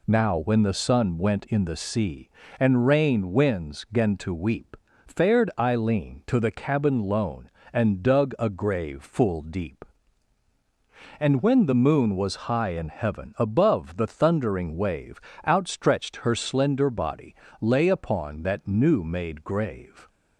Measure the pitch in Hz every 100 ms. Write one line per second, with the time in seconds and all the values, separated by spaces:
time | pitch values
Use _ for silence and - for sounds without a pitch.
0 | - 110 110 85 76 110 104 92 - 123
1 | 104 82 101 101 - 107 87 80 - 117
2 | 101 69 - _ - - 131 123 123 147
3 | 156 117 90 101 143 98 78 73 - 120
4 | 110 98 - 82 101 107 - - _ _
5 | - - 180 240 214 - 123 123 113 110
6 | 78 - - 127 110 - - 143 147 131
7 | 98 104 95 64 57 _ - 117 113 95
8 | 107 135 139 - 113 87 104 92 78 69
9 | - - 120 80 78 82 78 - - _
10 | _ _ _ _ _ _ _ _ _ -
11 | - - 151 135 190 262 165 123 131 156
12 | 113 92 98 - - 117 107 82 80 -
13 | 107 - 67 - 113 110 220 120 73 85
14 | 110 - 156 170 117 95 87 80 101 78
15 | 62 - - - - 175 180 - 151 120
16 | - - 120 117 - 131 143 135 143 104
17 | 80 67 - _ - - 110 131 175 190
18 | - 98 76 78 85 101 - 101 147 131
19 | 80 87 85 78 - 101 107 - - -
20 | - _ _